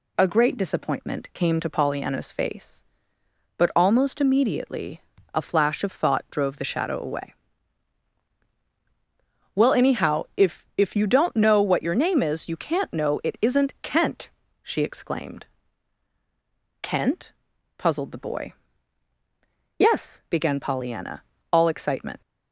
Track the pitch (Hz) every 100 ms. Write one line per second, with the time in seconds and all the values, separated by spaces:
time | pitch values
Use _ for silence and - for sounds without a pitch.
0 | _ - 185 214 240 - 185 - - 143
1 | - 113 - - 170 165 156 - 143 143
2 | 143 147 156 - - - - - _ _
3 | _ _ _ _ _ - 170 - 185 233
4 | 269 - 277 269 247 143 - 139 85 -
5 | _ - _ - - 165 151 151 196 -
6 | 147 135 - - 139 139 - - - 139
7 | 135 - - _ _ _ _ _ _ _
8 | _ _ _ _ _ _ _ _ _ _
9 | _ _ _ _ _ - 240 247 254 240
10 | 165 151 - - 190 - _ - 196 202
11 | 202 254 349 220 220 214 202 180 165 190
12 | 339 349 160 160 - 165 - 339 - 160
13 | 151 147 160 - 240 269 277 _ - 311
14 | 339 - - _ _ _ - - 147 -
15 | - - 73 - - _ _ _ _ _
16 | _ _ _ _ _ _ _ _ - 143
17 | 165 359 - _ _ _ _ _ 175 151
18 | 143 - - - - _ _ _ _ _
19 | _ _ _ _ _ _ _ _ 440 381
20 | - - _ 160 151 143 - 131 127 110
21 | - - _ _ _ 165 165 160 - 135
22 | - - _ _ _